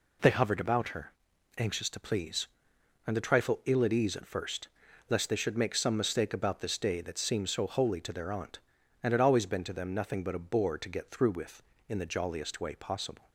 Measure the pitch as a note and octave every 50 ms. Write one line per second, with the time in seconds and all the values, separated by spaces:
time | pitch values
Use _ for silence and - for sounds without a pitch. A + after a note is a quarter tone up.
0 | _ _ _ _ - C3+ A2 G#2 B2+ - G#2 G2 F#2 A2 A#2 A#2+ A2+ - - D#2+
1 | D2+ - _ _ _ _ _ _ _ _ _ - A#2 G#2 - - - - - -
2 | - - A2+ G2+ E2 D#2+ - - - _ _ _ _ _ _ _ _ _ _ _
3 | _ - A2 A2+ - - C#3 B2 - - A2 - _ - C3 C3 A#2+ G#2 A2 A#2+
4 | A2+ G2 - - - - - F#2+ - - - - - - _ _ - - - -
5 | - - A#2+ A2 - - A2+ G2+ - A#2+ G#2+ A2+ A#2 G2+ - - - B2+ A2 G#2+
6 | G2 - - B2 G#2+ - - G2 - G2+ F#2 - - E2+ - - - G#2 F2 F2
7 | E2 E2 E2 - - - B2 G#2+ F#2+ F#2 - - G2 F#2+ - - C3 A#2 F#2+ E2
8 | - - F2+ F#2 E2 F2 G#2 G2 F2 - - - _ _ _ _ _ _ _ _
9 | - A#2+ A#2+ A#2+ B2+ C#3 C3+ A#2+ G#2 F#2 G2+ F#2 F2+ - F#2 F#2 F2+ F2+ F#2 G#2+
10 | G2+ - - F#2+ F2+ F#2 F2 E2+ E2+ F2 - A#2 G2+ F2+ D2+ - - F#2+ F#2 F#2
11 | - _ - - C3 A2+ F#2 E2+ D#2 - - - _ _ _ _ _ - A2+ G2
12 | F2 E2 - F#2 F2 F2+ E2 D#2 D2+ - - - F2+ D#2 D2 _ - - F#2+ G2
13 | - - - - - _